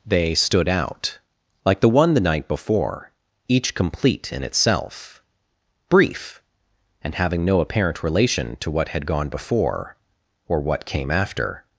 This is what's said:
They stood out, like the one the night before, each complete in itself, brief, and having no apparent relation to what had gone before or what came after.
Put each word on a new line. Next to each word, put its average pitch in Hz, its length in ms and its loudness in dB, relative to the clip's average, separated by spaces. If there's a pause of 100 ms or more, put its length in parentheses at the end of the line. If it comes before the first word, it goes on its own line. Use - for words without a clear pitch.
They 87 280 2
stood 82 340 2
out, - 520 -4 (460)
like 98 160 2
the 117 60 6
one 151 260 6
the 123 80 4
night 80 260 0
before, 78 640 -2 (400)
each 127 240 0
complete - 580 0
in 67 100 -6
itself, - 800 -2 (680)
brief, - 500 2 (640)
and 78 100 -4
having 85 300 0
no 92 160 4
apparent 85 420 -2
relation 80 580 0
to - 100 -6
what 78 200 -2
had 73 140 -6
gone 73 240 -2
before 71 680 -4 (520)
or 82 120 0
what 71 260 -4
came 69 240 -4
after. 80 540 -4 (160)